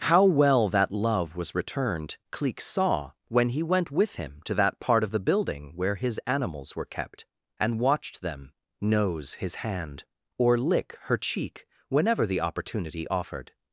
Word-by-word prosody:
How 175 +4 +7
well 140 - +6
that 100 0 +3
love 105 -6 0
was 85 -1 -3
returned, 90 - -2
Cleek - - -3
saw 70 -2 +1 0.2
when 120 +1 +4
he 145 +7 -1
went 175 -1 +1
with 200 +8 +2
him 75 -3 -9
to - - -2
that - - +3
part 115 -2 +3
of 105 - -2
the 110 - 0
building 80 - -1
where 95 +3 0
his 125 +1 -2
animals 115 - -2
were - - -4
kept, - - -8 0.3
and 110 +1 +1
watched 135 +5 +1
them 70 -6 -7 0.3
"nose" 100 -9 +1
his 90 -2 -4
hand 85 -10 -6 0.3
or 120 0 +5
lick 120 - 0
her - - +1
cheek - - -3 0.2
whenever 180 - +3
the 95 -3 -1
opportunity 80 -1 -4
offered. 90 -2 -4
105 Hz, 165 wpm, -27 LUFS, 85-125 Hz, 0.3 s, How